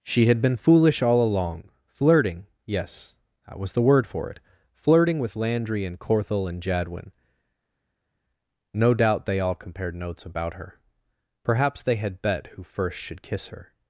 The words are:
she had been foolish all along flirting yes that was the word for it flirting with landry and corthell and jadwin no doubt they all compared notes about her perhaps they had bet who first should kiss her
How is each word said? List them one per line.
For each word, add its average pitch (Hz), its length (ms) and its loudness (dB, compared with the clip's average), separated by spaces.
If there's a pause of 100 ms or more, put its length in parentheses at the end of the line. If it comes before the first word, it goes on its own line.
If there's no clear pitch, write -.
she 117 220 2
had 117 160 4
been 127 160 0
foolish 160 440 4
all 120 220 4
along 90 460 -2 (180)
flirting 117 580 2 (200)
yes - 500 -8 (320)
that - 120 -14
was 98 140 -8
the 120 80 0
word 131 240 6
for - 240 -8
it - 100 -16 (400)
flirting 165 400 4
with 120 160 -6
landry 110 480 -2
and 90 160 -8
corthell 104 480 -2
and 87 160 -8
jadwin 87 480 -4 (1600)
no 113 200 2
doubt 110 320 0
they 98 120 -2
all 92 160 -2
compared 90 400 -10
notes 87 320 -10
about 85 280 -6
her - 260 -16 (640)
perhaps 131 400 0
they 127 120 0
had 104 240 -6
bet 95 280 -4
who - 160 -16
first - 340 -6
should - 240 -14
kiss - 260 -8
her - 240 -18 (180)